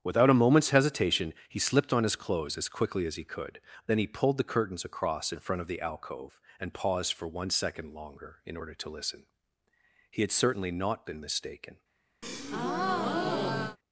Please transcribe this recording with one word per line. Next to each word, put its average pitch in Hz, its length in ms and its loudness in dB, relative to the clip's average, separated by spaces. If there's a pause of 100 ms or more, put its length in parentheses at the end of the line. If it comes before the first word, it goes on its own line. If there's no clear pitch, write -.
Without 117 280 6
a 131 80 8
moment's 135 320 8
hesitation 107 600 4 (160)
he - 120 -6
slipped - 340 2
on 120 80 4
his 107 140 2
clothes 80 420 -2
as 80 120 -6
quickly 98 360 -2
as 80 120 -6
he 82 60 -10
could, - 380 -10 (240)
then 110 140 2
he 101 80 0
pulled 135 320 2
the 131 40 0
curtains 95 400 -2
across - 480 -4
in 85 60 -6
front 87 240 -4
of 82 60 -6
the 87 120 -6
alcove 71 640 -8 (180)
and 90 140 -8
paused 90 400 -2
for - 140 -8
one 87 240 -6
second 80 420 -4
longer 78 500 -16
in 82 140 -12
order 80 180 -10
to - 160 -12
listen. - 360 -10 (840)
He - 120 -4
had 101 100 2
certainly 101 400 0
not 95 340 -2
been 78 140 -8
mistaken. 76 600 -10 (2000)